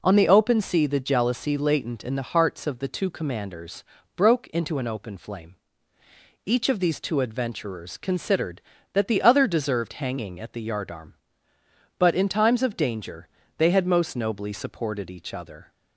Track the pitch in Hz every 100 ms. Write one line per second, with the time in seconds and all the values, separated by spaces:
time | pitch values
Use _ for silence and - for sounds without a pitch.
0 | 180 202 185 202 214 226 - 170 147 139
1 | 131 131 120 123 147 143 147 151 117 117
2 | - 135 127 170 165 - - 123 135 -
3 | 190 - 151 117 101 87 85 - _ _
4 | _ - 208 247 - 170 156 147 120 110
5 | 110 98 - 95 82 92 _ _ _ _
6 | _ - _ _ - 233 - 214 175 156
7 | - 147 123 110 120 117 104 92 87 -
8 | - 180 - 185 98 87 _ _ _ 196
9 | 196 220 233 254 254 165 143 123 110 -
10 | 131 135 104 87 110 120 110 104 90 82
11 | 80 _ _ _ _ _ _ _ _ _
12 | 180 165 196 208 220 240 254 - 135 113
13 | 92 82 - _ _ - 165 190 180 175
14 | 170 123 113 104 104 101 104 - 113 101
15 | 90 92 - 92 82 76 - _ _